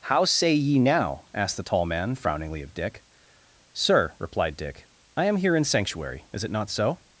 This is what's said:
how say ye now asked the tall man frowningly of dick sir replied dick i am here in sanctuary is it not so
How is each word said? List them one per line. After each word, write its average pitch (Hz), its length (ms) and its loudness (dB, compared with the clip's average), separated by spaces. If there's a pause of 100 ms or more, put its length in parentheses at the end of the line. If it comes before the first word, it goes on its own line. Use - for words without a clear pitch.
how 156 240 2
say 170 280 2
ye 143 260 4
now 123 440 2 (100)
asked 101 240 -2
the 95 60 -8
tall 90 220 0
man 87 300 -2
frowningly 78 460 -4
of 71 120 -14
dick - 300 -6 (720)
sir 117 460 2
replied 82 380 -2
dick 73 300 -10 (280)
i 160 100 0
am 208 120 2
here 180 180 2
in 156 80 2
sanctuary 82 720 -2
is 104 100 -6
it 110 80 -6
not 107 180 -4
so 120 300 -2 (200)